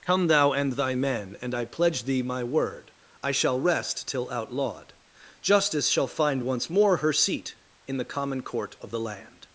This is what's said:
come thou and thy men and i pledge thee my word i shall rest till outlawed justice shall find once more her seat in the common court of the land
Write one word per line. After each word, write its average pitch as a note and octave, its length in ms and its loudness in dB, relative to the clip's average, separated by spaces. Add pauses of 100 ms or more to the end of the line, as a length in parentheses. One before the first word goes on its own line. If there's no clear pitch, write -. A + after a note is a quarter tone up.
come F3+ 260 2
thou D3 240 6
and C#3 220 0
thy C3 220 0
men A#2 460 -2
and B2 120 -4
i A#2+ 120 -2
pledge E3+ 380 0
thee C3 180 0
my B2+ 220 -2
word A#2+ 480 -2 (320)
i C#3 80 0
shall C3 280 0
rest D3 480 0
till B2+ 240 -4
outlawed A#2 640 -6 (480)
justice F#3+ 480 2
shall C#3+ 180 2
find C#3 360 0
once B2 280 -2
more F#3+ 280 4
her D3+ 160 2
seat - 420 -2 (320)
in C3+ 100 -4
the B2+ 80 -2
common C#3 380 -4
court G#2+ 380 -4
of A2+ 120 -10
the A2+ 100 -4
land A2 360 -8 (180)